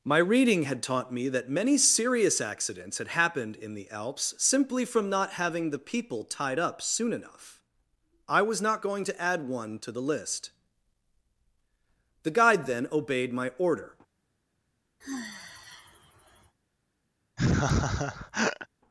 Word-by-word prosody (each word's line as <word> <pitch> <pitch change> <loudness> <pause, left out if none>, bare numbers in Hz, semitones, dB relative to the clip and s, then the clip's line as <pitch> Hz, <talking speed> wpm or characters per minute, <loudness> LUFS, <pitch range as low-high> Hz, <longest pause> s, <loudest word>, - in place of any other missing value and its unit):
My 150 - +3
reading 215 +1 +5
had 135 -4 -4
taught 125 0 -3
me 125 +2 -3
that 125 -1 -3
many 265 - +2
serious 255 -3 +6
accidents - - -5
had - - -8
happened 170 -11 +1
in 105 0 -13
the 100 -2 -14
Alps 105 0 -4
simply 260 -2 +3
from 225 -4 -1
not 195 0 0
having 170 -2 -2
the 145 - -5
people 240 +6 -6
tied - - -3
up - - -2
soon 230 +1 0
enough; 245 - -11 0.6
I - - +4
was 210 +1 0
not 215 0 +1
going 200 -1 -3
to 195 -2 -6
add 175 -6 -1
one 110 -4 -7
to 120 - -10
the 125 +2 -7
list. 150 +3 -4 1.7
The 160 - -2
guide 230 -6 +6
then 125 -2 -3
obeyed 135 -5 -1
my 125 +1 -3
order. 455 - -2
170 Hz, 125 wpm, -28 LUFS, -, 1.7 s, serious